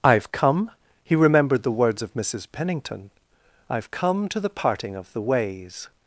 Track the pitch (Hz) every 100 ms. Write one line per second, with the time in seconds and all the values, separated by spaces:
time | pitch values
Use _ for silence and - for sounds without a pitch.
0 | 135 110 - - 139 165 226 _ _ _
1 | _ 160 156 151 143 127 123 113 120 110
2 | 107 117 104 107 - - 175 165 - 104
3 | 98 _ _ _ _ _ _ 117 - -
4 | 180 196 208 214 196 - 135 104 107 95
5 | 90 113 107 131 104 95 90 - - _